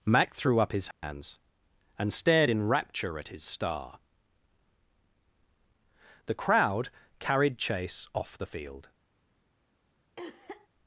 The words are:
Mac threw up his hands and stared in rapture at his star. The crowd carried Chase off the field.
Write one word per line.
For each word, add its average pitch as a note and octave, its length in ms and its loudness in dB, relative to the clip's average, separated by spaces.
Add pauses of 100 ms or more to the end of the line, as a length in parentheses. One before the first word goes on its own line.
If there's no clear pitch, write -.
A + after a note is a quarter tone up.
Mac B2 280 4
threw B2 260 2
up G#2+ 120 2
his G2 160 -2
hands - 520 -12 (580)
and G#2 160 -2
stared D#3+ 380 6
in G#2+ 200 2
rapture G2+ 500 -2
at D2+ 100 -10
his E2+ 160 -12
star. D2+ 560 -6 (2250)
The A2+ 80 -2
crowd B2+ 560 2 (300)
carried C3+ 380 2
Chase - 560 -4
off - 220 -6
the - 100 -8
field. C#2+ 440 -12 (2000)